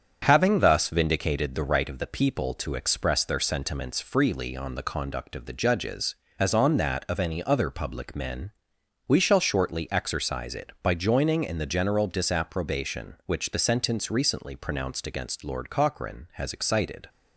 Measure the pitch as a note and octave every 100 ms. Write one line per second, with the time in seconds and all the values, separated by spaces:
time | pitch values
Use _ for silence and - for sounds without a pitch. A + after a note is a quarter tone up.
0 | _ _ - D3+ F#3+ G#3 F#2+ D2+ - E2
1 | D#2+ D#2 E2+ C#2+ C#2+ C2+ C#2+ C#2+ C#2 C2
2 | - - C#3 - C2 C2 - B1+ - -
3 | F2 C#2+ - C#2+ - C#2+ C2 C#2 B1+ -
4 | - C3+ C#3 C#2 B1+ C2 C2+ B1+ - D#2
5 | C#2 B1+ - C#2+ B1+ C2 A#2+ A#2+ - G2+
6 | - - _ _ F#2+ A2 C3+ C#3+ D2 C2
7 | - F2+ F2 E2 - C#3 D2+ - C#2+ B1
8 | B1+ - B1+ B1+ G2 _ _ _ _ _
9 | - D3+ - G3 - G2 F2+ E2 E2 F#2+
10 | - D2+ - B1+ A#1+ A#1+ - - F#2+ F2
11 | F#2+ B2+ D#3 D#3+ D3+ E2 D2 F2+ F#2+ G#2
12 | G2+ F#2 - E2+ E2 F#2+ D#2+ C#2 C2+ -
13 | G1+ - - E2+ - F2 - A#2+ - A2+
14 | - A2+ C#3+ - - - - C#2 C2 -
15 | D2+ C2+ B1 - D2+ B1+ B1+ - D3 -
16 | G#1+ G#1 D2 - C3+ - - A2 F#2 -
17 | - _ _